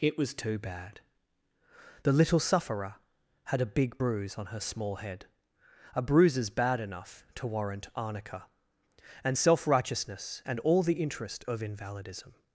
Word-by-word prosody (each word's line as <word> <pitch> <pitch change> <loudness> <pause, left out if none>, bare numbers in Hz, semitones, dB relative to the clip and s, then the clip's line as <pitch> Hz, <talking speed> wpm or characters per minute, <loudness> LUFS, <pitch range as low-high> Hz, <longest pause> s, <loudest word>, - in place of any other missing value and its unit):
It 150 0 +2
was 140 -3 0
too 110 -5 -3
bad. 95 -1 -10 1.0
The 140 - +5
little 165 +3 +6
sufferer 105 - 0 0.5
had 135 -1 -1
a - - +3
big 125 +3 -1
bruise 105 -7 -2
on 105 - -7
her 110 -1 -8
small 100 -1 -4
head, 95 -2 -10 0.7
a 125 - +1
bruises 140 - +6
bad 125 +3 +1
enough 95 -5 -10
to 125 - -6
warrant 100 -3 -5
arnica, 110 -4 -7 0.8
and 130 0 +1
self 165 +5 +5
righteousness 130 -4 0
and 125 -3 -3
all 170 +7 +5
the 170 0 +1
interest 120 - -5
of 115 -2 -3
invalidism. 100 -2 -10
115 Hz, 150 wpm, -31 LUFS, 100-140 Hz, 1.0 s, little